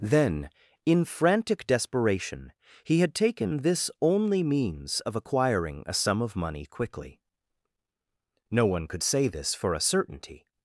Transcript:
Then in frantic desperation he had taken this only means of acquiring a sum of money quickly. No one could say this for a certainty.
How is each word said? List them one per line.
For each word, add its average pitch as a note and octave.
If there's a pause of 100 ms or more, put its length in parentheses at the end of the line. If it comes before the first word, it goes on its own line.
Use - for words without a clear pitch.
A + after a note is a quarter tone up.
Then G#2 (360)
in E3
frantic G3
desperation G2+ (300)
he E3
had F3
taken G#3+
this E3 (100)
only G3
means A2
of A2+
acquiring G#2
a F2+
sum G#2
of A#2
money E2
quickly. C#2 (1300)
No A#2
one F2
could E2+
say C#3
this D#2
for F2+
a E2
certainty. - (200)